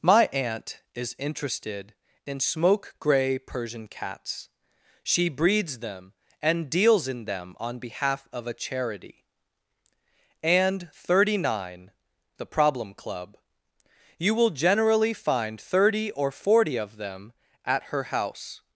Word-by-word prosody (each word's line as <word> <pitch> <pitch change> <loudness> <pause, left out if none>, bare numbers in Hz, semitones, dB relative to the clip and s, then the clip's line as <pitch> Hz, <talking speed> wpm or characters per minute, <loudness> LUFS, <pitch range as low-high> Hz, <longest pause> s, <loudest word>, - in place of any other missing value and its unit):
My 200 +7 +7
aunt 120 -5 -3
is 120 0 -5
interested 110 -8 -5 0.3
in 140 -1 -6
smoke 180 +9 +2
gray 135 -3 +3
Persian 120 -4 -8
cats. - - -8 0.5
She 175 0 +3
breeds 170 0 +2
them 100 -4 -10 0.3
and 160 -2 +1
deals 200 -3 +5
in 120 -4 -6
them 90 -3 -6
on 120 +1 -5
behalf 135 +3 -3
of 120 -1 -7
a 120 - -3
charity, 120 -4 -6 1.2
and 185 +2 +3
thirty 200 +2 +3
nine 90 -2 -7 0.5
The - - -8
Problem 130 -10 +1
Club 90 +3 -9 0.8
you 200 +6 +2
will 230 0 +5
generally 220 +8 +4
find 110 - -2
thirty 210 +3 +3
or 140 -5 -1
forty 205 - +3
of 105 -1 -6
them 100 +1 -9 0.3
at - - 0
her - - -3
house. - - -5
135 Hz, 125 wpm, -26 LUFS, 110-180 Hz, 1.2 s, My